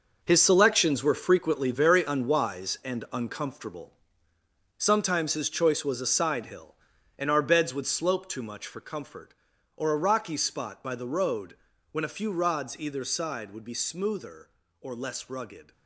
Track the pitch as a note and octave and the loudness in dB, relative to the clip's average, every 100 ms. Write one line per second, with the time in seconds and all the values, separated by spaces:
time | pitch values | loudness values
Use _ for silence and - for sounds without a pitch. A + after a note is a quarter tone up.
0 | _ _ - E3+ - F#3 G#3+ G#3+ E3 C3 | _ _ 2 4 6 8 8 6 2 2
1 | C#3 C3 - F3+ - C#3 C3 A#2 D#3+ F3+ | 2 0 4 4 4 0 0 2 6 6
2 | C#3+ C#3+ B2 D3+ A2+ F#2 F#2+ - C3 A#2+ | 4 -2 2 2 0 -4 -8 -8 -6 -8
3 | - B2+ A#2 - C#3+ - A2 F2 D#2 _ | -6 -6 -6 -6 -8 -6 -10 -10 -14 _
4 | _ _ _ _ _ _ _ _ - G#3+ | _ _ _ _ _ _ _ _ 2 2
5 | F#3+ F3 D#3+ D3+ D3 - E3 D3 C#3+ B2 | 2 -2 0 -2 -4 4 4 4 -2 -2
6 | B2+ - E3 C3+ G#2 F#2 D#2 _ _ _ | -2 0 0 -2 -6 -14 -16 _ _ _
7 | _ - C#3 D3+ C#3 E3+ D#3+ C3 B2+ - | _ -6 2 2 6 4 4 -2 -4 -2
8 | E3+ F#3 - C3+ A2 G#2 - A2+ - D3+ | 0 0 -4 -8 -8 -10 -12 -14 -10 -10
9 | C#3+ F2+ D#2 _ _ _ _ - D#3 D3+ | -8 -16 -18 _ _ _ _ -4 0 2
10 | F#3 A3 G#3+ D3 - D3+ A2+ G2 C3 B2 | 4 2 0 -4 -4 -4 -8 -8 -8 -6
11 | B2 D#3+ F3+ A2+ F#2 - _ _ _ D#3 | -4 -2 0 -2 -6 -18 _ _ _ -6
12 | D3+ - G#3+ E3+ F3 D#3 C3 - D3+ C#3 | -6 -4 -4 0 0 0 -6 -8 -6 -6
13 | B2 - D#3+ B2+ G#2 G#2 A2 A#2 - E3+ | -4 -4 -4 -6 -10 -12 -10 -6 -6 -4
14 | G3+ G3+ G#2+ D#2+ - _ _ _ C3+ A#2+ | -4 -4 -8 -16 -20 _ _ _ -10 -6
15 | C3 - - C3 A2 F2 D2+ _ | -6 -8 -8 -10 -8 -14 -20 _